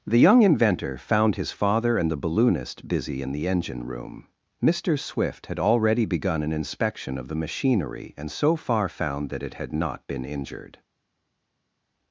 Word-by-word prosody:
The 120 +2 +4
young 245 - +9
inventor 110 - +3
found 110 - +2
his - - -4
father 115 +3 +1
and 80 - +1
the 80 -3 -4
balloonist 85 - 0
busy 70 -2 -3
in 70 0 -4
the 75 +5 -2
engine 75 -10 -2
room. - - -10 0.3
Mister 170 -2 +2
Swift - - -4
had - - -6
already 110 0 +3
begun 85 -4 -1
an 75 +1 -2
inspection 70 -3 -3
of 65 -1 -8
the 80 0 -3
machinery, 90 - -1
and 75 +1 -8
so 155 +3 +2
far 110 - -1
found 70 -1 -4
that - - -6
it - - -7
had - - -8
not 80 +1 -3
been 65 -1 -5
injured. 70 -2 -8
85 Hz, 170 wpm, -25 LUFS, 70-115 Hz, 0.3 s, young